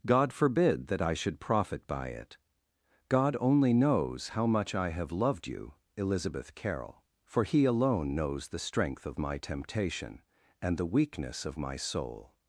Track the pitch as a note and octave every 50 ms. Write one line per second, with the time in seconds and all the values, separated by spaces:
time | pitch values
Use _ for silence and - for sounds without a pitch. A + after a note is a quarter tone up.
0 | - A2+ B2 B2+ C#3+ C3+ - - D3 C3+ A#2 E3 F3+ D#3 F2+ B1+ C2 D2+ G2 F2
1 | F2 E2 E2 - - G2+ D#2 - - - A#2 G#2+ F#2+ - E2 - _ - D2 C2+
2 | C2 B1+ A#1+ A1+ A1+ _ - _ _ _ _ _ _ _ _ _ _ _ _ _
3 | _ _ C3 B2+ C3+ C#3+ D3 - A#2+ B2+ C#3+ C#3+ C#3 B2+ A#2 A#2 C3+ D3+ C3+ F#2
4 | C#2 B1 B1+ C2 - - - A2 A#2 A#2 A2 G#2+ G2+ - - G2 F#2 F2 D#2+ E2+
5 | E2+ C#2+ E2 F2+ A2+ C3+ C3+ - - C2 A#1+ G1+ G#1 A1+ - _ _ _ _ -
6 | G2+ G2 G2 F2+ D#2+ F#2+ C#2 C#2 - - - - - G#2+ E2+ C2+ A#1 - - _
7 | _ _ _ _ _ _ - A#3 G#3+ - - D3+ C#3 C3 A#2+ A2+ B2+ C3+ B2 F2+
8 | D2+ C#2 C#2 D#2+ D#2 C#2+ C#2+ C#2 - - - E2 - - - A#2 F#2+ C#2+ C2 -
9 | - D2 C2+ D#2 D2+ C#2+ C#2+ C#2+ - - D2+ D2 - - - A2 G2+ E2+ - -
10 | - A1 G#1+ - _ _ _ _ _ _ _ _ - F2+ F2 D#2 F2+ E2+ F#2+ C#3
11 | D#3 D3 - - D2 B1 B1 - - D#2+ C#2+ D#2 C#2+ C2+ C#2 C2+ - - - E2+
12 | C2+ A#1+ A#1+ G#1+ G#1+ - _ _ _